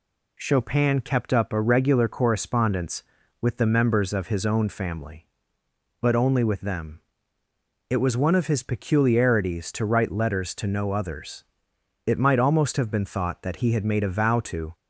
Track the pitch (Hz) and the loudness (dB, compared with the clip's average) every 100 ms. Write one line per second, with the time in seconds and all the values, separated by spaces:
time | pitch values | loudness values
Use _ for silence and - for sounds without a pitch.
0 | _ _ _ _ - 139 - 143 143 139 | _ _ _ _ 0 0 0 0 2 0
1 | - 131 - 123 110 107 110 123 131 131 | 0 -4 0 0 0 -2 2 2 4 2
2 | 113 - 120 110 - 120 113 95 85 - | 0 0 0 0 -2 0 0 0 -4 -8
3 | _ _ _ _ 120 - 113 113 120 107 | _ _ _ _ -4 0 2 4 2 2
4 | 98 101 87 101 107 110 107 - 92 82 | 0 -2 -2 -2 0 0 0 -4 -6 -6
5 | 73 80 _ _ _ _ _ _ _ _ | -10 -16 _ _ _ _ _ _ _ _
6 | 120 117 131 131 110 101 101 90 80 78 | 0 2 2 2 0 0 -4 -6 -8 -14
7 | _ _ _ _ _ _ _ _ _ 123 | _ _ _ _ _ _ _ _ _ 0
8 | 131 113 151 185 160 143 - 123 - 151 | 0 2 2 2 2 -2 -2 -6 0 2
9 | 135 113 127 110 92 85 - - 107 113 | 4 4 4 2 0 -4 -8 -6 0 2
10 | 117 104 113 95 92 - 101 101 101 101 | 0 0 -2 -2 -6 -4 -2 -2 -2 -2
11 | 90 76 - - _ _ _ _ _ _ | -4 -8 -12 -18 _ _ _ _ _ _
12 | - 113 135 127 127 156 147 - 113 107 | -2 2 2 4 4 2 2 0 -2 -2
13 | 98 101 87 85 92 85 120 113 104 107 | -2 -2 -4 -4 -8 -2 -2 0 0 0
14 | 98 92 110 117 - 85 80 - | 0 0 0 0 -2 -6 -8 -10